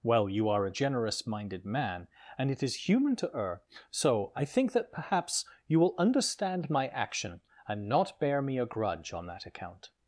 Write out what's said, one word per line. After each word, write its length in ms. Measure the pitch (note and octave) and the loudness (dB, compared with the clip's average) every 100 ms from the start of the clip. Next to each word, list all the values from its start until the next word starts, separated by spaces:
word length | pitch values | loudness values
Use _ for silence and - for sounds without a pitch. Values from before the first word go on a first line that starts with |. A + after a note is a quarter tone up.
Well, 240 | A#2 A#2 G2 | 4 4 4
you 220 | G2+ G#2+ | 2 2
are 160 | G#2 | 2
a 60 | G2 | 0
generous 580 | F#2+ C#3 C3 A2 - - | 0 0 0 -2 -2 -4
minded 380 | G#2+ G#2 F#2 | -6 -6 -8
man, 420 | G2 B2+ A#2+ F2+ - - - - | -4 -2 -2 -6 -10 -20 -16 -4
and 120 | C3+ | -2
it 140 | C3+ | 0
is 240 | C3+ - - | -2 -2 2
human 280 | A3+ C#4+ B3+ | 4 4 0
to 140 | - | -2
err, 260 | C3 F#2+ F2+ _ - - | -2 -4 -4 _ -20 -12
so 400 | - D3+ A2+ G2 | 0 2 2 0
I 100 | - | -4
think 260 | C#3+ - C4 | 0 2 2
that 220 | - - | 0 -2
perhaps 520 | - - F#3 - - - - _ | -10 0 0 0 -6 -6 -18 _
you 120 | D#3+ | 6
will 160 | F3 - | 6 6
understand 720 | F#3+ C4 - - F#3+ F#3 D3 | 4 4 0 -2 -2 -2 0
my 180 | D3+ C3+ | 0 0
action 540 | C3+ G#2 - G2+ F2+ _ - - | -2 -4 -4 -6 -10 _ -16 -6
and 220 | G#2 G2+ | -6 2
not 300 | C#3+ F#3+ - | 2 2 0
bear 220 | D3 C#3 | 0 2
me 160 | C#3 C3 | 0 -2
a 80 | |
grudge 480 | A#2+ A2 G#2 E2+ - | -2 0 -2 -2 -6
on 140 | E2+ F2 | -8 -8
that 180 | F2 | -12
account. 440 | F#2+ - F2+ F2+ - _ | -14 -12 -14 -14 -20 _